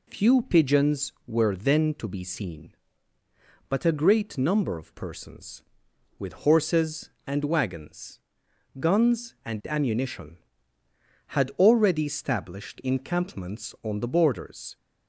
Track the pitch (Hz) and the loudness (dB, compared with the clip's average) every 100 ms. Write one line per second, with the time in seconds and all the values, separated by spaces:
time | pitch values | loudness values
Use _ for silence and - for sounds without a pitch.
0 | _ - 214 262 - 170 135 143 143 147 | _ 0 4 4 4 2 6 4 4 0
1 | - _ - 113 110 95 113 151 156 151 | -6 _ -4 2 2 2 2 2 2 -2
2 | 107 92 90 - 95 78 69 _ _ _ | -6 -6 -8 -6 -8 -8 -14 _ _ _
3 | _ _ _ _ _ _ _ 135 170 151 | _ _ _ _ _ _ _ 0 0 2
4 | 160 220 208 - 139 214 135 82 78 - | 4 2 0 -2 0 2 0 -4 -10 -10
5 | 90 78 - 73 - - _ _ _ _ | -10 -10 -14 -16 -18 -20 _ _ _ _
6 | _ _ 95 - 147 160 - 165 160 156 | _ _ -10 -2 4 4 4 0 0 -6
7 | - _ - 143 143 160 107 87 73 - | -16 _ -4 -4 0 0 -2 -4 -12 -16
8 | - - _ _ _ _ _ 131 160 208 | -20 -20 _ _ _ _ _ -2 0 4
9 | 240 233 - _ 113 107 - 151 135 110 | 2 2 -4 _ -6 -6 -4 -2 0 0
10 | 131 - 78 82 _ _ _ _ _ _ | -2 -8 -14 -18 _ _ _ _ _ _
11 | _ _ _ 147 123 - 196 240 208 156 | _ _ _ -2 -2 4 6 6 4 2
12 | 147 - - 110 87 95 - - 131 131 | -2 -4 -2 -2 -4 -12 -12 -8 -2 -2
13 | - 175 180 101 90 107 - - 110 104 | -2 -4 -2 -6 -8 -8 -12 -8 -6 -4
14 | 120 165 160 101 76 - - - _ _ | -2 2 2 0 -10 -14 -18 -20 _ _